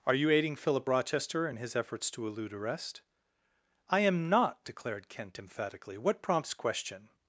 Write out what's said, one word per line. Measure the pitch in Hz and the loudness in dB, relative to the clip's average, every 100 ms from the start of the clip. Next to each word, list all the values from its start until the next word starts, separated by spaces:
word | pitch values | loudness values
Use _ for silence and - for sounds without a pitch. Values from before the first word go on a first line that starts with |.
"Are | - | 2
you | 131 151 | 4 6
aiding | 151 156 | 6 4
Philip | 143 - 165 - | 0 2 2 4
Rochester | 127 - 143 - 165 165 | 2 2 -2 -2 -2 -2
in | 113 | -4
his | 120 120 | -2 -2
efforts | 113 113 - | -2 -6 -6
to | - 110 | -6 -6
elude | 107 107 | -6 -8
arrest?" | 101 107 160 - - _ _ _ _ _ _ _ _ - | -6 -4 -6 -8 -14 _ _ _ _ _ _ _ _ 0
"I | 190 | 4
am | 202 175 165 | 6 4 4
not," | 214 240 - | 4 4 -2
declared | - - 123 101 98 | -14 -8 -6 -8 -10
Kent | - 101 - | -12 -10 -12
emphatically. | 95 - 101 95 - 98 | -14 -6 -6 -6 -12 -2
"What | 147 - | -2 -2
prompts | - 165 - | 0 0 0
question?" | - 117 - - 98 107 _ | -2 -2 -2 -8 -12 -18 _